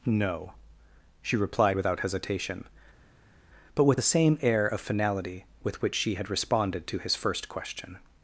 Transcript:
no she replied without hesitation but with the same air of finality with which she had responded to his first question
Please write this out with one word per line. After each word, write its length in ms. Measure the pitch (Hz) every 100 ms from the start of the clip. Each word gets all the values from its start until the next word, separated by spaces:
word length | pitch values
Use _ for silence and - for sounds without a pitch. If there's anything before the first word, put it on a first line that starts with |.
no 480 | 123 107 98 82 87 - - - - - - -
she 160 | - 110
replied 400 | 98 - 104
without 240 | 98 95 87
hesitation 680 | 95 92 - 98 - 92 - - - - - - - - - - -
but 100 | -
with 160 | 139 131
the 120 | -
same 300 | 170 156 156
air 280 | 123 113 104
of 120 | 107
finality 680 | - 104 104 98 90 92 - -
with 180 | - -
which 140 | 107 -
she 180 | 117
had 160 | 92 98
responded 560 | 95 - 117 98 90 82
to 120 | 95
his 180 | - -
first 320 | 107 90 -
question 500 | 92 - - - 92 - _